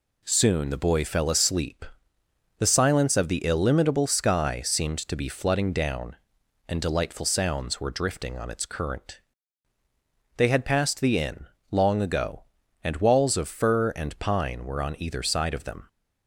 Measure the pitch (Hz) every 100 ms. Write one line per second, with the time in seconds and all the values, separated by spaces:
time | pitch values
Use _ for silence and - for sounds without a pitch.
0 | _ _ - - 117 85 71 69 85 82
1 | 76 87 78 80 - 92 71 _ - -
2 | _ _ _ _ _ _ 110 - 131 147
3 | 139 - 82 87 82 80 104 151 156 143
4 | 143 - 117 90 73 62 - - 78 78
5 | - 76 69 - 92 95 98 82 76 62
6 | 62 - _ _ _ _ - 85 82 80
7 | 80 - - - 92 71 64 - 69 -
8 | 92 - 62 64 60 57 - - 76 64
9 | - - _ _ _ _ _ _ _ _
10 | _ _ _ - 120 135 123 139 143 -
11 | 131 101 71 - - _ _ 95 98 104
12 | 98 80 55 - _ _ _ _ 82 73
13 | 110 131 139 95 76 - 113 113 113 -
14 | 76 - - 101 69 60 64 69 71 76
15 | 85 65 - 80 80 - - - - _
16 | _ _